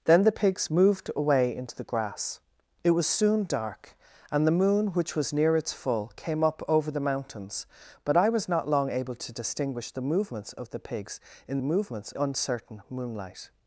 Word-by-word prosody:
Then 170 Hz, +4 st, +8 dB
the 220 Hz, -, +7 dB
pigs 195 Hz, -6 st, +1 dB
moved 190 Hz, +4 st, +4 dB
away 135 Hz, -5 st, +3 dB
into 125 Hz, -1 st, -8 dB
the -, -, -7 dB
grass. 110 Hz, -4 st, -3 dB, 0.4 s
It 170 Hz, -, +6 dB
was 170 Hz, -1 st, +3 dB
soon 215 Hz, +3 st, +4 dB
dark, 110 Hz, -, -5 dB, 0.3 s
and 150 Hz, +1 st, +3 dB
the -, -, +6 dB
moon, 200 Hz, +4 st, +4 dB
which 175 Hz, -3 st, -1 dB
was 150 Hz, -1 st, 0 dB
near 160 Hz, +2 st, +4 dB
its 160 Hz, -, -1 dB
full, 115 Hz, -4 st, -2 dB
came 160 Hz, -1 st, -3 dB
up 155 Hz, 0 st, +2 dB
over 155 Hz, -1 st, +3 dB
the 150 Hz, -, -2 dB
mountains; 135 Hz, -8 st, -4 dB, 0.4 s
but 145 Hz, -, +2 dB
I 185 Hz, +5 st, +6 dB
was 225 Hz, -3 st, 0 dB
not 170 Hz, -4 st, 0 dB
long 140 Hz, -2 st, +2 dB
able 125 Hz, -1 st, -3 dB
to 120 Hz, -, -8 dB
distinguish 120 Hz, +1 st, -3 dB
the 130 Hz, -, -7 dB
movements 140 Hz, -, -2 dB
of -, -, -10 dB
the -, -, -7 dB
pigs -, -, -8 dB, 0.3 s
in 135 Hz, +3 st, -2 dB
movements 140 Hz, -, -2 dB
uncertain 125 Hz, -6 st, -2 dB
moonlight. 115 Hz, -8 st, -8 dB
145 Hz, 185 wpm, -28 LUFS, 125-170 Hz, 0.4 s, Then